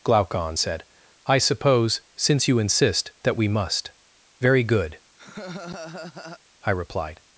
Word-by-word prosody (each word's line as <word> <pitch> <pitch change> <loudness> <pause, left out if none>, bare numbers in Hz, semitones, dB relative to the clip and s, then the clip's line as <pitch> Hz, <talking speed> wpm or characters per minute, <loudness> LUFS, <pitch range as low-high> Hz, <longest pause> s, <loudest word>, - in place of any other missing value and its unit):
Glaucon 80 -1 0
said: - - -2 0.4
I 135 0 +4
suppose, 120 -3 +2 0.2
since 145 -3 +2
you 130 -3 +4
insist, 105 -3 +2
that - - +1
we 110 -2 0
must. 100 -5 -2 0.5
Very 130 0 +4
good, 110 -9 -2 1.6
I 105 - 0
replied. 90 -3 -6
110 Hz, 115 wpm, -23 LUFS, 100-130 Hz, 1.6 s, I